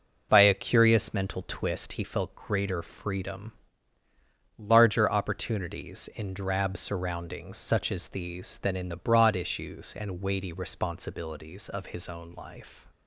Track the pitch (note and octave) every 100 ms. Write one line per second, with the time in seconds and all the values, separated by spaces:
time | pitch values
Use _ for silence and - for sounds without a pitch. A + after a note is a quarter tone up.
0 | _ _ _ G#2 G2+ G2+ - A#2 A2+ A2+
1 | - G2 F#2+ - - - F#2 E2 - -
2 | G2 G#2+ F#2 - - G2+ G2 F2+ - -
3 | - F#2+ G2 F#2+ G#2+ - _ _ _ _
4 | _ _ _ _ _ - G#2 A2+ A#2 A#2
5 | - G#2 G#2 G2+ - G#2+ F2 E2 D#2 F#2+
6 | - - G2+ F#2+ F#2+ F#2+ G2 G2 - F#2
7 | F2+ E2+ E2+ E2 F2 - - A2+ - F#2
8 | - G2 F2 F2 - - G2+ F#2 F2+ F#2
9 | - A2+ A2+ G2 F2 - D#2+ F2 - -
10 | G#2 F#2 G2 G2 F#2 F2 F2+ - F2 E2+
11 | - E2+ E2 D#2 D#2 F#2 - G2+ - F2+
12 | - E2+ E2+ E2 D#2+ - - - - _